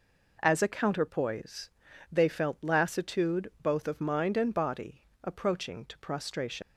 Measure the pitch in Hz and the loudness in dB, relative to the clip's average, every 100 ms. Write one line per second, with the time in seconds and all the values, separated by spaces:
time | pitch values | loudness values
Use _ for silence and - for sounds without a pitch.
0 | _ _ _ - 160 160 202 - 214 185 | _ _ _ 0 2 4 2 2 0 2
1 | 156 - 123 110 - - - _ - - | 0 0 -2 -4 -10 -14 -16 _ -20 -20
2 | - 165 165 - 151 - 156 160 170 - | -2 2 4 4 -2 -2 2 4 4 0
3 | 175 - 170 175 190 _ 160 151 151 151 | -2 0 2 0 -4 _ 0 0 -2 -4
4 | 151 151 175 214 233 196 151 127 - - | 0 2 2 2 0 0 -2 -4 -10 -14
5 | _ _ 180 - 202 180 - 92 127 - | _ _ -10 -2 -2 -2 -4 -10 -12 -14
6 | - 143 - - 123 - - | -6 -6 -4 -6 -6 -8 -12